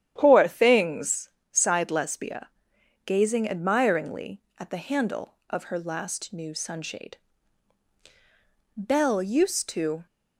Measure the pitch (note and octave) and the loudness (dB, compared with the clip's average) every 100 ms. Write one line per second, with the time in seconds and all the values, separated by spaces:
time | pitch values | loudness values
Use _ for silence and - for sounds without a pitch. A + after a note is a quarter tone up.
0 | _ - D4 A#3+ E3 - B3 A#3+ E3+ C#3+ | _ 2 8 8 6 4 6 6 4 -4
1 | - - - _ _ - - F3 E3+ D#3 | -6 -6 -8 _ _ -2 0 0 0 -2
2 | D3 - - - - _ _ _ _ _ | -4 -8 -10 -10 -14 _ _ _ _ _
3 | - F#3+ G#3+ A#3 G#3+ F3 F3+ A3 B3+ E3 | -2 2 2 2 -2 -2 0 2 2 2
4 | D#3 - - G3 _ _ F#3+ F3+ - C#4+ | -4 -10 -10 -16 _ _ -10 -10 -4 -2
5 | A3 - - _ _ E3+ - F3 E3+ E3 | -2 -4 -10 _ _ -8 -6 -8 -6 -8
6 | F3+ - - E3+ D#3+ D#3 - E3 D#3 - | -6 -8 -10 -10 -10 -8 -8 -8 -10 -12
7 | - - _ _ _ _ _ _ _ _ | -14 -20 _ _ _ _ _ _ _ _
8 | - _ _ _ _ _ _ - G3+ C#4+ | -20 _ _ _ _ _ _ -12 -2 2
9 | D4 G3+ F#3+ B3+ G4 - - - D#3 D#3+ | 2 0 0 2 2 0 -6 -4 -4 -4
10 | E3+ _ _ | -10 _ _